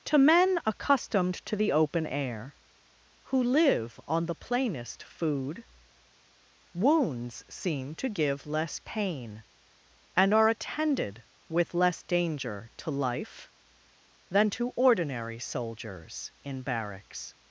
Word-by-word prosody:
To 300 - +4
men 345 +6 +7
accustomed 220 -5 +2
to - - -2
the 210 0 +2
open 155 +1 +2
air, 135 -3 -5 0.7
who 265 -1 +1
live 250 - +3
on 165 +2 +1
the 170 0 -3
plainest 230 - -3
food, 150 - -3 1.1
wounds 180 - +1
seem 150 -4 -4
to 260 - -3
give 150 - -1
less 155 +1 -2
pain, 130 - -5 0.7
and 195 +3 +6
are 220 0 +7
attended 230 - -1 0.2
with 170 +1 0
less 180 0 +2
danger 135 - -2
to 160 - -5
life 130 -3 -4 0.8
than 205 +3 +5
to 240 +4 -3
ordinary 145 - +2
soldiers 110 -8 -7
in 135 -2 -6
barracks. 110 -6 -6
165 Hz, 115 wpm, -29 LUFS, -, 1.1 s, men